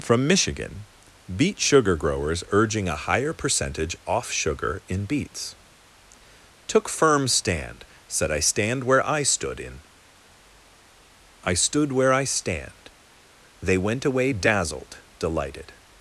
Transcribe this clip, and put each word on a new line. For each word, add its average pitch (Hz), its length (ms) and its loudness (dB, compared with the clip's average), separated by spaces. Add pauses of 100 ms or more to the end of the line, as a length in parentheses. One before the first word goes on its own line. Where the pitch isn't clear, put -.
From 123 260 2
Michigan, 101 600 -2 (460)
beet 147 260 0
sugar 107 360 4
growers 76 540 -2
urging 104 400 2
a 78 60 -2
higher 120 380 -2
percentage 80 640 -2 (100)
off 104 260 -2
sugar - 560 -4
in 95 180 -4
beets. - 500 -6 (1120)
Took - 220 2
firm 147 380 4
stand: 69 580 -2 (220)
said 78 240 -2
I 76 80 0
stand 117 460 0
where 131 200 4
I 147 180 -2
stood - 360 -2
in 65 240 -14 (1600)
I 92 100 0
stood 147 400 0
where 131 200 4
I 135 120 2
stand. - 680 -6 (680)
They 95 160 2
went 107 280 -2
away 131 280 2
dazzled, 95 720 -2 (160)
delighted. 73 560 -4 (260)